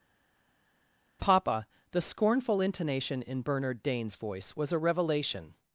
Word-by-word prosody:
"Papa!" 185 - +4 0.2
the 175 - +1
scornful 220 +2 +2
intonation 145 -9 -1
in 130 +1 -5
Bernard 135 -4 -2
Dane's 120 -7 -2
voice 95 -1 -8
was 150 +1 -2
a 165 - +3
revelation. 150 - 0
145 Hz, 115 wpm, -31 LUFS, 120-180 Hz, 0.2 s, Papa